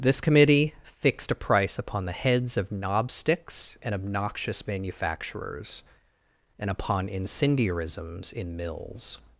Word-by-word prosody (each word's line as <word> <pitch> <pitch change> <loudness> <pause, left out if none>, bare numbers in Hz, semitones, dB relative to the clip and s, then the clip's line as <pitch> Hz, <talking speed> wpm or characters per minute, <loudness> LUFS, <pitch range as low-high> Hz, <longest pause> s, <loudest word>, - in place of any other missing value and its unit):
This 130 +1 +5
committee 150 -1 +6
fixed - - 0
a - - +1
price - - +2
upon 100 -3 -5
the 90 - -5
heads 125 0 +1
of 100 -1 -2
knobsticks 110 - +1
and 115 -4 -4
obnoxious 100 +2 -4
manufacturers 95 -2 -6 0.8
and - - -4
upon 95 0 -3
incendiarisms 95 - 0
in 85 -2 -8
mills. 85 -1 -4
100 Hz, 115 wpm, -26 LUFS, 95-130 Hz, 0.8 s, committee